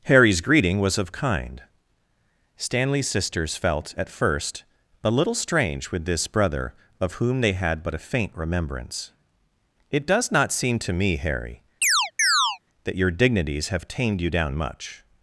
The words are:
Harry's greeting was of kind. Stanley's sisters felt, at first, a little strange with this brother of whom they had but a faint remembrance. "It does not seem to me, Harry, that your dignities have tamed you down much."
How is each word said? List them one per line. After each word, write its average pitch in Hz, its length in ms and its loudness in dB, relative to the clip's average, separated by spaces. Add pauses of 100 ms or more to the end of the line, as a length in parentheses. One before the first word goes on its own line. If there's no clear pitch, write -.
Harry's 113 360 8
greeting 101 380 2
was 98 180 2
of 98 140 -4
kind. 65 500 -4 (960)
Stanley's 135 500 0
sisters 87 480 -2
felt, 76 420 -2
at 85 120 -4
first, - 540 -2 (400)
a 107 80 4
little 175 240 2
strange 95 560 -2
with 85 140 -4
this 85 200 0
brother 76 480 0 (260)
of 92 160 -2
whom 123 280 0
they 107 100 4
had 82 320 -2
but 85 100 -4
a - 120 -10
faint 117 280 -2
remembrance. 80 800 -4 (760)
"It 143 160 -2
does 220 260 2
not 139 200 2
seem 120 280 0
to 95 140 -2
me, 87 240 2
Harry, 60 440 -4 (1200)
that 90 120 -4
your 92 140 2
dignities 85 580 0
have 90 180 -4
tamed 104 360 -2
you 85 80 0
down 76 260 -2
much." - 480 -8 (180)